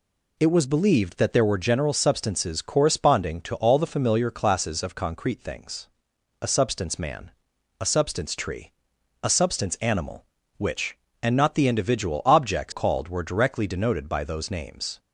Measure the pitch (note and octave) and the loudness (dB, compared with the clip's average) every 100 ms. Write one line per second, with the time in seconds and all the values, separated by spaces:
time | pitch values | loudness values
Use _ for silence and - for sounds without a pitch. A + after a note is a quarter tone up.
0 | _ _ _ _ D#3+ F3 C3 D3 G#3 C#3+ | _ _ _ _ 2 2 2 2 4 4
1 | F2+ - A2 B2+ G#2+ G2+ G2+ A#2+ D3 C3+ | 2 0 2 4 4 2 2 2 0 2
2 | D3+ - A2 F2+ F2+ E2 - C#3+ D3+ - | 0 0 -4 -4 -4 -6 -2 2 2 4
3 | D3 B2 F2+ E2+ - - A2+ C#3 E3 D3 | 4 4 0 -6 -8 0 4 4 2 0
4 | B2 A2 A#2+ - A2 F#2 E2+ D#2 F#2 - | 2 2 0 0 0 0 -2 -6 -6 -6
5 | E2+ E2 C3 A2+ - B1 - - - _ | -6 -4 -6 -4 -8 -12 -12 -16 -16 _
6 | _ _ _ _ A#2 - C3 - E2 - | _ _ _ _ -2 0 0 -2 -6 -4
7 | D#2 G#1 C2 _ _ _ _ _ - D3+ | -6 -8 -16 _ _ _ _ _ -2 0
8 | C#3+ - D2+ - - B1 - _ _ _ | 0 -4 -6 -8 -8 -10 -14 _ _ _
9 | _ _ - - F3+ - F#2 - A2+ G2+ | _ _ -2 0 0 0 -4 -2 -2 -2
10 | C2+ A1 _ _ _ _ G2+ - - - | -4 -12 _ _ _ _ -4 -2 -8 -10
11 | _ _ A#2 B2 D3+ - C3+ A2 F#2+ A#2+ | _ _ 0 2 2 2 2 2 0 -2
12 | G2 D2 - D#3 A#2 E2 C2+ - G2+ C#2 | -2 0 4 4 4 -4 -4 -4 -2 -2
13 | D2 F2 E2 F#2 C3 - G2+ F#2 A2+ E2+ | -4 -6 -4 0 0 0 -4 -2 -2 -2
14 | C#2+ D#2 D2+ D#2+ D#2 F2+ D2 - - - | -4 -4 -4 -6 -6 -8 -8 -10 -12 -12
15 | _ | _